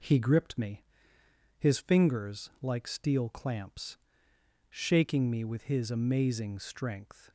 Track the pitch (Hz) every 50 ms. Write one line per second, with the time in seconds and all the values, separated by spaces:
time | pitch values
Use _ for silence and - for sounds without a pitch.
0 | - - 151 127 110 123 147 165 - _ - - 113 101 104 - _ _ _ _
1 | _ _ _ _ _ _ _ _ _ _ _ _ - 147 135 - - - 185 180
2 | 180 156 127 113 101 101 101 107 - - _ _ - 131 123 120 - - - -
3 | - 147 139 131 120 110 - - - 135 120 107 98 92 _ - - - - _
4 | _ _ _ _ _ _ _ _ _ _ _ _ _ _ - - - - 175 165
5 | 160 - - 139 127 120 117 113 113 110 117 113 - - 143 131 117 107 120 113
6 | 120 123 131 135 135 127 120 110 110 101 101 98 - - - - 135 120 101 98
7 | 104 _ - - - -